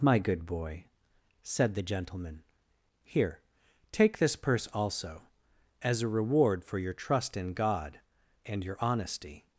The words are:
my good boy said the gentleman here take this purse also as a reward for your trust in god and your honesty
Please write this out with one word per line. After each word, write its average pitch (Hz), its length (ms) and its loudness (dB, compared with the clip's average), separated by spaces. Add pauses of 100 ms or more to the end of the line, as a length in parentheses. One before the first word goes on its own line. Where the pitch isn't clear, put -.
my 135 140 6
good 92 300 0
boy 82 380 -6 (580)
said 113 320 0
the 101 80 -2
gentleman 87 600 -6 (600)
here 104 380 0 (500)
take 214 260 4
this 156 180 2
purse 123 380 0
also 95 540 -4 (560)
as 123 180 0
a 117 60 0
reward 110 580 4
for 101 140 -4
your 92 140 -4
trust - 440 -2
in 92 160 -4
god 87 460 -2 (440)
and 101 200 -6
your 95 160 -8
honesty 98 640 -4 (160)